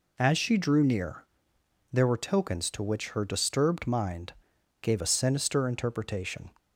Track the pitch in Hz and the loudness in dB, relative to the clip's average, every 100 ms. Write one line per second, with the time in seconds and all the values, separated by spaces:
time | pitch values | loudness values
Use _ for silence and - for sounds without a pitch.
0 | _ - 127 160 - 226 165 147 143 113 | _ 0 2 2 2 2 4 4 4 2
1 | 85 - _ _ _ _ _ _ _ 123 | -2 -8 _ _ _ _ _ _ _ 2
2 | 127 120 - 196 185 87 - - 101 107 | 2 2 0 0 0 -4 -4 -4 -2 -2
3 | - 110 101 98 - 135 151 170 - 120 | -2 -4 -2 -2 -2 2 2 0 -2 0
4 | 101 85 87 - _ _ _ _ - 110 | -2 -4 -10 -16 _ _ _ _ -2 0
5 | 85 - 131 139 - 143 127 120 120 113 | 0 0 2 0 0 0 0 -2 -2 -4
6 | 104 101 95 - - _ _ | -4 -6 -6 -10 -14 _ _